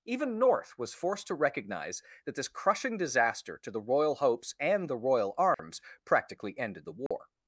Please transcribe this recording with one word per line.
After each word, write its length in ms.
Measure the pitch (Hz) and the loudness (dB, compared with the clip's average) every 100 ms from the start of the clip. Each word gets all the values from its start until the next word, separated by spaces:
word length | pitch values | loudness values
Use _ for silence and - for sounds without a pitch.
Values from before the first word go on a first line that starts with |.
Even 340 | - 254 285 220 | -4 -2 -2 4
North 400 | 254 - - - | 4 4 -2 -8
was 160 | 117 | -8
forced 320 | - 175 202 - | -2 -4 -4 -6
to 80 | |
recognize 640 | 170 147 - 101 90 76 - - - | 2 2 0 -6 -6 -6 -10 -14 -12
that 100 | - | -10
this 120 | - 131 | -6 -8
crushing 500 | - - 208 262 220 | 0 2 2 -2 -2
disaster 600 | 165 127 117 - - - | 0 4 4 2 -10 -12
to 140 | - | -8
the 100 | 107 | -6
royal 340 | 107 139 151 | 0 2 4
hopes 400 | 139 139 120 - - | 2 2 2 -4 -4
and 300 | 147 202 170 | 0 0 -2
the 80 | 123 | -2
royal 380 | 123 127 98 - | 2 2 2 2
arms 440 | 185 156 82 - - - | 2 2 -4 -14 -18 -20
practically 520 | - 135 - 98 104 110 | 2 2 2 -10 -10 -6
ended 280 | 113 80 | -6 -6
the 80 | 78 | -12
war. 360 | 82 135 - - _ | -10 -8 -8 -8 _